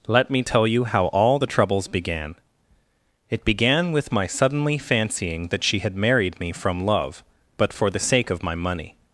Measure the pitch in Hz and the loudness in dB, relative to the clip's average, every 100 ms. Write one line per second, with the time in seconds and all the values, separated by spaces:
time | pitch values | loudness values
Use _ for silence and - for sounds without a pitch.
0 | - 117 131 135 120 120 113 117 117 107 | 2 2 2 -2 2 2 4 2 2 0
1 | 90 98 113 139 131 - 101 98 92 92 | 2 4 4 2 0 2 2 0 -2 -4
2 | 87 82 76 - _ _ _ _ _ _ | -4 -6 -8 -12 _ _ _ _ _ _
3 | _ _ _ 117 - 104 117 147 175 151 | _ _ _ -2 0 2 2 2 0 -2
4 | - 107 92 - 135 147 147 147 - 120 | 0 -2 -2 2 2 2 -2 -2 0 0
5 | 107 - 90 82 85 - - 101 104 95 | 0 -4 -4 -6 -4 -2 -2 -2 -4 0
6 | 107 127 95 - 85 82 98 90 98 101 | 2 2 0 -4 -8 -4 -4 -2 0 0
7 | 69 - _ _ _ - 104 - 101 95 | -2 -10 _ _ _ -2 -2 2 -2 0
8 | - 127 117 87 90 85 87 87 78 _ | 2 0 2 -4 -4 -4 -4 -4 -8 _
9 | _ | _